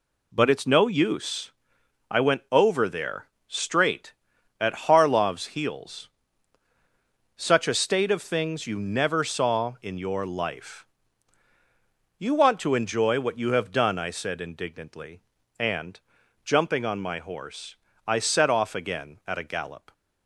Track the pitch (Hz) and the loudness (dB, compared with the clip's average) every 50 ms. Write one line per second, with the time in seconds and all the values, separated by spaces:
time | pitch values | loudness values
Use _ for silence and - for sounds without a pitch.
0 | _ _ _ _ _ _ - 113 117 127 139 - - 127 135 156 202 247 196 139 | _ _ _ _ _ _ 2 4 4 4 4 2 2 4 6 6 6 4 2 0
1 | 170 220 - 76 - - - - - - _ _ _ _ _ _ _ _ _ _ | 0 0 0 -4 -6 -8 -8 -8 -10 -14 _ _ _ _ _ _ _ _ _ _
2 | _ _ - 117 131 139 139 131 _ _ 127 143 196 220 185 135 110 95 82 85 | _ _ 0 2 4 2 2 0 _ _ 4 6 6 6 4 2 -2 -2 -2 -6
3 | 76 64 50 50 - _ _ _ _ _ - - - - - 165 185 160 85 - | -6 -6 -8 -10 -16 _ _ _ _ _ -8 -8 -6 -2 0 2 2 2 0 -4
4 | - - _ _ _ _ _ _ _ _ _ _ 113 113 110 - - - 156 165 | -12 -20 _ _ _ _ _ _ _ _ _ _ -2 -2 -2 -4 4 6 6 6
5 | 160 147 127 110 104 98 90 82 - - - 147 151 120 76 65 50 - - - | 6 6 4 2 2 2 -2 -6 -12 -10 -8 -6 -6 -6 -8 -10 -14 -16 -16 -18
6 | - _ _ _ _ _ _ _ _ _ _ _ _ _ _ _ _ _ _ _ | -18 _ _ _ _ _ _ _ _ _ _ _ _ _ _ _ _ _ _ _
7 | _ _ _ _ _ _ _ - - - 170 165 - 151 123 - - - 196 190 | _ _ _ _ _ _ _ -10 2 4 4 4 4 0 -2 -2 0 0 0 0
8 | 196 196 202 170 - - 170 160 160 160 160 151 - 123 107 101 101 98 104 123 | 0 0 -2 -4 -4 -6 -4 -4 -4 -4 -6 -8 -8 -6 -6 -6 -4 -4 0 0
9 | 143 156 156 160 151 - - - 131 120 117 113 113 120 123 _ - 101 92 90 | 0 0 0 -2 -2 -4 -2 0 0 2 2 0 0 -4 -6 _ -10 -10 -8 -6
10 | 92 95 95 95 98 92 90 90 85 82 67 65 - - - - - _ _ _ | -4 -4 -4 -4 -4 -4 -4 -4 -4 -4 -6 -10 -16 -18 -20 -20 -20 _ _ _
11 | _ _ _ _ _ _ _ _ _ _ _ _ _ _ _ _ _ _ _ _ | _ _ _ _ _ _ _ _ _ _ _ _ _ _ _ _ _ _ _ _
12 | _ _ _ _ 175 233 294 294 294 262 226 180 - 156 135 123 113 98 107 113 | _ _ _ _ -2 -2 4 6 6 6 4 4 0 2 2 2 0 0 0 2
13 | 110 110 117 139 131 120 113 120 117 120 123 123 110 95 90 131 120 107 98 90 | 2 4 2 2 0 -2 -4 -2 0 2 2 2 0 0 0 2 2 2 0 -2
14 | 85 87 82 - - 101 90 85 87 85 82 - 92 85 80 90 82 78 _ 80 | -4 -6 -8 -6 -6 -6 -6 -6 -8 -12 -8 -10 -10 -10 -10 -14 -18 -16 _ -16
15 | 73 76 82 87 _ _ _ _ _ _ _ _ 117 113 101 80 76 87 92 - | -16 -16 -18 -20 _ _ _ _ _ _ _ _ -4 -2 -2 -4 -8 -10 -16 -20
16 | _ _ _ _ _ _ _ _ _ - 143 147 165 165 165 131 120 113 104 101 | _ _ _ _ _ _ _ _ _ 2 2 2 2 2 -4 -4 -2 -4 -4 -4
17 | 95 90 85 82 80 95 90 76 65 73 - - - - - _ _ _ _ _ | -4 -6 -6 -8 -8 -10 -12 -10 -12 -14 -14 -16 -18 -18 -20 _ _ _ _ _
18 | _ - 113 113 - - - 160 151 139 123 113 107 - - - 85 95 90 76 | _ -2 -2 0 0 0 2 4 4 4 4 2 0 -2 -4 -8 -6 -6 -8 -8
19 | 71 76 73 _ _ - 92 87 82 _ - 82 76 69 69 - _ - _ _ | -8 -14 -20 _ _ -8 -8 -8 -8 _ -8 -8 -8 -8 -14 -18 _ -20 _ _
20 | _ _ _ _ _ | _ _ _ _ _